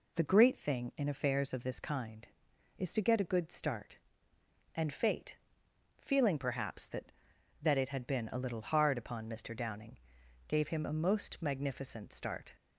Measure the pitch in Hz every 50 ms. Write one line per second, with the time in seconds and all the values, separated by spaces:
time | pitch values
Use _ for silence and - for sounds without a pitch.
0 | _ _ _ - 156 - 190 202 233 254 - - - - 135 123 120 120 _ -
1 | 143 147 139 - - 139 135 139 139 - - 123 120 127 127 - - - 151 135
2 | 117 110 113 110 - - _ _ _ _ _ _ _ _ _ - 190 170 - 220
3 | 190 - 226 208 190 - - 180 165 - - - - 151 120 104 - _ - _
4 | _ _ _ _ _ _ _ _ _ _ _ _ _ _ _ - 160 151 - -
5 | - 220 175 - - - - _ _ _ _ _ _ _ _ _ _ _ _ _
6 | _ - 269 277 254 208 165 139 - 127 120 123 110 90 - - - - - -
7 | - - _ _ _ _ _ _ _ _ _ _ 147 160 143 135 131 - 139 131
8 | 120 - 135 123 113 - - 127 127 123 120 113 110 - - 151 151 151 135 120
9 | - - 120 113 110 113 117 - - - 117 110 120 113 104 104 110 110 - -
10 | - - - - - - - - - - 156 151 151 - 170 151 156 - 156 156
11 | 160 180 214 208 - - - - 170 151 139 135 143 139 127 - 139 - - 113
12 | 101 - - - - 113 92 92 - - - _ _ _ _